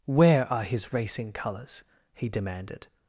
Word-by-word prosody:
"Where 145 -1 +7
are 115 -3 0
his 110 +2 -4
racing 115 -1 -2
colours?" - - -7 0.3
he 120 - -5
demanded. 95 -3 -7
115 Hz, 135 wpm, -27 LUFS, 105-130 Hz, 0.3 s, Where